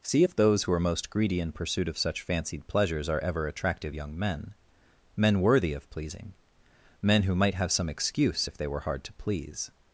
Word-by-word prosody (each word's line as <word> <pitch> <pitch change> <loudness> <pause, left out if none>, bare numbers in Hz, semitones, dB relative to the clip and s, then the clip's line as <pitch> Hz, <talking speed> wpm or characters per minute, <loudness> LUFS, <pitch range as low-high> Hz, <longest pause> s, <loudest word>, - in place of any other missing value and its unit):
See - - +5
if 180 - +5
those 105 -2 +5
who 90 - 0
are 85 - +3
most 85 0 -1
greedy 105 -4 0
in 80 -1 -4
pursuit 90 +2 -2
of 80 - -7
such - - -1
fancied 80 -4 -4
pleasures 85 -7 0
are 75 - +1
ever 80 -4 -2
attractive 75 0 -3
young 75 0 -9
men 90 -6 -4 0.6
men 105 -3 +5
worthy 110 - +5
of 70 - -10
pleasing, 95 +7 -10 0.7
men 105 +1 +5
who 95 -1 0
might 100 +1 +3
have 90 -1 -2
some 90 -4 +3
excuse 75 - +1
if - - -12
they 75 - -4
were 70 0 -4
hard - - -5
to - - -10
please. 95 -9 -5
90 Hz, 205 wpm, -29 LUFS, 80-100 Hz, 0.7 s, See